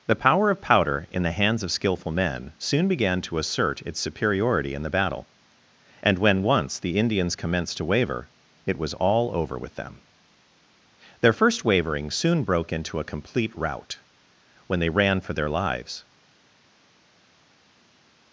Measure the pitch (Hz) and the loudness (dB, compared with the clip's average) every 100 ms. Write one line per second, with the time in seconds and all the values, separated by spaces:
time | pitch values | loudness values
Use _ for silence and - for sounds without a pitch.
0 | - 110 135 170 208 190 - 113 76 71 | 0 2 4 4 2 0 4 4 4 -2
1 | 87 92 85 87 104 113 92 - 98 90 | -4 -2 -2 2 0 0 -4 -2 -2 -2
2 | 85 82 90 64 64 - - 143 196 165 | -4 -2 -2 -4 -12 -12 -2 0 0 0
3 | 101 92 - 82 76 - 90 67 73 - | 0 0 -2 -4 -4 -2 -2 -2 -8 -8
4 | - - 107 95 117 92 69 69 78 92 | -8 -2 0 2 2 0 -2 -6 -2 0
5 | 95 65 - _ _ _ _ _ _ - | -2 -4 -12 _ _ _ _ _ _ -2
6 | 104 92 104 95 101 131 71 - 90 90 | 0 4 4 4 4 2 0 -6 -2 0
7 | 117 101 87 - 82 87 82 - 80 110 | 0 0 -2 -2 -2 -2 -4 -6 0 0
8 | 107 62 60 _ _ _ - 82 76 - | 0 -4 -8 _ _ _ -6 -4 -4 0
9 | 92 113 120 87 73 64 64 - - - | 0 2 0 -2 -4 -6 -10 -10 -12 -14
10 | _ _ _ _ _ _ _ _ _ _ | _ _ _ _ _ _ _ _ _ _
11 | - - 117 113 233 226 123 92 80 73 | -20 2 4 6 2 2 2 2 2 -4
12 | 76 - 165 170 98 87 82 82 80 80 | -4 -2 0 0 2 0 0 -6 -4 -6
13 | 78 76 - 131 110 - 80 62 - - | -6 -8 -6 -4 -4 -4 -6 -6 -12 -18
14 | _ _ _ _ _ _ _ 90 82 85 | _ _ _ _ _ _ _ 0 2 4
15 | 98 95 90 80 76 80 95 62 60 - | 4 2 -2 -4 -2 -2 -2 -6 -8 -16
16 | - _ _ _ _ _ _ _ _ _ | -18 _ _ _ _ _ _ _ _ _
17 | _ _ _ _ _ _ _ _ _ _ | _ _ _ _ _ _ _ _ _ _
18 | _ _ _ | _ _ _